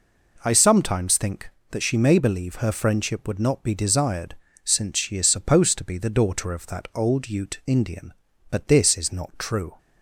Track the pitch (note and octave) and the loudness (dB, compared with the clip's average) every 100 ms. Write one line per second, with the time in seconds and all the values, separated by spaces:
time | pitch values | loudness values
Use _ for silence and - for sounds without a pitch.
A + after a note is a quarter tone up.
0 | _ _ _ - A#2 A#2 G#3 G#3+ - F#2 | _ _ _ -6 0 4 6 4 2 -2
1 | F#2 - G#2 F#2+ - _ _ A2 - A#2 | 0 0 -2 -6 -14 _ _ -6 -2 2
2 | B2 F3+ B2+ F#2 F2+ - A2+ - A2 G#2+ | 4 4 4 -2 -6 -4 -4 0 0 0
3 | - A2 - G2 A#2 C3+ A#2+ F#2+ G2+ C3+ | -2 -6 -6 -2 -2 -2 -4 -2 0 0
4 | C#3+ F2+ F2 - _ _ - - G#2 - | 0 -4 -8 -16 _ _ -2 -2 -2 -4
5 | - G2 - G2 - D#3+ F3 - - F2+ | -4 -2 0 0 4 4 4 0 -6 -6
6 | A2 G#2+ G#2 F#2 F#2 F2 - F#2 - A#2 | -2 0 0 -2 -6 -8 -8 -12 -10 -2
7 | A2+ C3+ A2+ G2+ G2 - - C3 G2 E2+ | 0 0 -2 -6 -6 -10 0 0 0 -6
8 | F2 - _ _ - G#2 - C#3+ - - | -16 -20 _ _ -6 -6 4 4 4 -2
9 | F2 F#2 - - - A2 D#2+ - _ _ | -4 -6 -10 -12 -6 -4 -6 -14 _ _